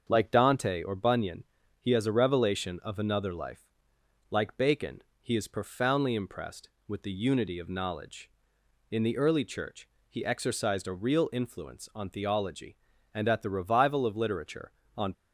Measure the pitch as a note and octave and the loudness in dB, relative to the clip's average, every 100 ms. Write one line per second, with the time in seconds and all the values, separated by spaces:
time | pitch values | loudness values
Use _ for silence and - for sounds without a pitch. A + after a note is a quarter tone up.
0 | - A2+ G#2 A#2+ C3 C3+ G#2 F2 F#2+ F#2+ | 2 2 6 6 6 4 0 -2 -4 0
1 | A#2+ B2 G2 E2 - _ _ _ B2 A#2 | 2 2 0 -6 -16 _ _ _ 2 2
2 | G#2+ A2 C3 C3+ A2 G2+ F#2+ F2 A2 G2 | 4 4 4 6 4 2 -4 -8 -8 -4
3 | G#2 G#2 G2 F2 C2 - _ _ _ _ | 0 0 -2 -6 -8 -10 _ _ _ _
4 | _ _ _ G#2 G#2+ - C3+ D3 D2+ B1 | _ _ _ 0 0 0 2 2 -2 -10
5 | _ _ - A2+ - A2 G2+ - B2+ C#3 | _ _ -2 -2 -2 -8 -8 -2 0 2
6 | C#3 A2 F#2+ - D#2+ - - _ - G#2 | 0 -2 -4 -8 -12 -12 -20 _ -10 -8
7 | G#2 F#2+ A#2+ C3 F#2 F2 F2 F#2 F#2 D#2+ | -6 -2 0 0 0 -6 -6 -4 -4 -6
8 | - - - _ _ _ _ _ _ A2 | -10 -18 -20 _ _ _ _ _ _ 0
9 | A2+ A#2 D3 D#3+ B2 - D#2 - - _ | 0 2 2 2 -2 -6 -10 -12 -20 _
10 | _ A#2+ A2+ B2 B2+ - A2+ G2 F#2+ F#2 | _ -6 -4 -2 -2 0 0 0 -4 -4
11 | A#2 D#3 D3+ B2 A#2+ - C#2+ A#1+ - G#2+ | 0 0 0 -2 -6 -8 -12 -14 -16 -10
12 | G2 G2+ G2+ G#2+ F#2+ D2 - _ _ _ | -10 -4 0 0 -2 -8 -16 _ _ _
13 | _ A2 G#2+ A2 G#2+ G2 F2+ A#2 C#3 C#3+ | _ -2 2 2 0 -4 2 4 4 4
14 | A#2+ G#2 A2 F#2 D#2 - - _ _ - | 0 0 -2 -2 -6 -12 -14 _ _ -4
15 | G2 - _ | -4 -4 _